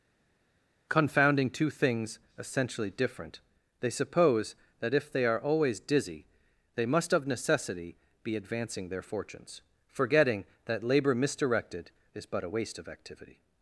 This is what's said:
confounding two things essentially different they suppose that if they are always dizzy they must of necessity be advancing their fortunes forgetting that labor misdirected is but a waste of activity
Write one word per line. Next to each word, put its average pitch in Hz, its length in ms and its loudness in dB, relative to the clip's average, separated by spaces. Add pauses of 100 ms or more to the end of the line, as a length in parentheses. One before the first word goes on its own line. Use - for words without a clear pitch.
(880)
confounding 143 600 4
two 156 200 0
things 117 500 0 (180)
essentially 117 520 -2
different 90 500 -4 (400)
they 123 100 -2
suppose 135 680 2 (240)
that 117 140 -2
if 143 180 -2
they 127 140 0
are 113 140 2
always 147 400 0
dizzy 95 460 -2 (500)
they 117 100 0
must 165 280 2
of 151 120 2
necessity 110 720 -2 (260)
be 110 120 -2
advancing 107 540 -6
their 92 120 -4
fortunes - 600 -10 (260)
forgetting 127 580 2 (200)
that 110 180 -4
labor 135 320 4
misdirected 120 760 -2 (220)
is 107 120 -10
but 101 180 -4
a 87 60 -6
waste 101 320 -4
of 82 100 -14
activity 73 540 -18 (200)